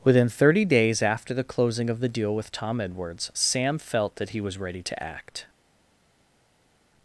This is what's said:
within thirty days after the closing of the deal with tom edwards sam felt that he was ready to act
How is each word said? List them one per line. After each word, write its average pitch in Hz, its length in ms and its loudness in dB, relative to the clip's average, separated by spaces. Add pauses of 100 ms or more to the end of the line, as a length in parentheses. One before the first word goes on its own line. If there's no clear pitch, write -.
within 123 260 6
thirty 160 360 4
days 113 380 4
after 107 280 -2
the 127 120 -4
closing 117 440 0
of 117 120 -2
the 127 100 0
deal 110 260 -2
with 107 160 -6
tom 113 300 -4
edwards 90 540 -8
sam 135 420 0
felt 107 380 -2
that - 160 -6
he 107 100 -4
was 98 160 -4
ready 92 240 -8
to - 240 -8
act - 400 -12 (1600)